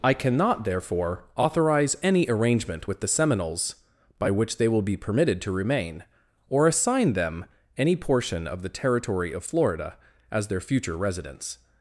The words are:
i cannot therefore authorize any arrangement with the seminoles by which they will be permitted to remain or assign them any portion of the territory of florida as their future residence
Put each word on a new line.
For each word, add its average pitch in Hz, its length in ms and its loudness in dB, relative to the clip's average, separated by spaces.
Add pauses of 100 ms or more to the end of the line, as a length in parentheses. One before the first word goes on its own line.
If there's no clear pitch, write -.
i 131 100 4
cannot 135 520 2
therefore 90 600 -2 (100)
authorize 151 640 2
any 185 260 2
arrangement 113 640 0
with 98 140 -4
the 104 60 -2
seminoles 95 680 0 (420)
by 98 120 0
which 107 260 0
they 113 120 4
will 110 140 4
be 98 140 0
permitted 107 440 0
to 101 100 -6
remain 92 540 -4 (440)
or 143 180 4
assign 233 460 2
them 82 320 -2 (320)
any 165 200 2
portion 104 500 0
of 90 160 -8
the 92 60 -8
territory 107 640 -2
of - 120 -8
florida 104 540 -2 (340)
as 107 160 -2
their 95 140 -2
future 101 360 -2
residence 87 640 -6 (220)